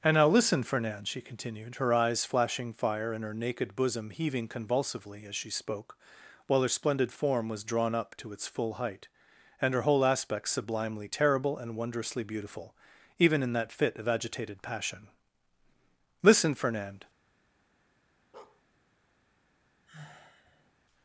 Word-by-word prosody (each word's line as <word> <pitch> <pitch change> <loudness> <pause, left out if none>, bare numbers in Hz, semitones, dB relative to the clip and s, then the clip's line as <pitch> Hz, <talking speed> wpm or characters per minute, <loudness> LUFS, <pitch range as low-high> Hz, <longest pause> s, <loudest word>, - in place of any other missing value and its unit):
and 155 0 +6
now 155 -1 +9
listen 230 - +5
Fernand," 110 -5 -3
she 130 - -3
continued, 120 -1 -11
her 125 -2 +2
eyes 115 -1 +3
flashing 120 -1 0
fire, 110 +1 -2
and 110 0 -6
her 110 0 -7
naked 115 -3 -4
bosom 120 -3 -1
heaving 135 -5 -3
convulsively 115 -3 -4
as 100 - -8
she - - -5
spoke, - - -6 0.5
while 135 -1 +4
her 130 - +2
splendid 135 -2 +1
form 130 -5 0
was 110 -2 -6
drawn 115 0 0
up 115 -2 -4
to 110 - -11
its 100 - -6
full 115 -1 -4
height, 115 -4 -7 0.5
and 130 -1 +2
her 125 - +2
whole 145 -1 +4
aspect 130 -5 +1
sublimely 110 -1 -3
terrible 140 +2 +2
and 115 -2 -9
wondrously 115 0 -4
beautiful, 105 -1 -10 0.4
even 155 -4 +6
in 125 -2 -1
that 115 -1 -2
fit - - 0
of 110 +1 -6
agitated 115 -3 -3
passion - - -6 1.1
"listen, 185 -7 +9
Fernand!" 105 -7 -4
115 Hz, 135 wpm, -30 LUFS, 110-130 Hz, 1.1 s, now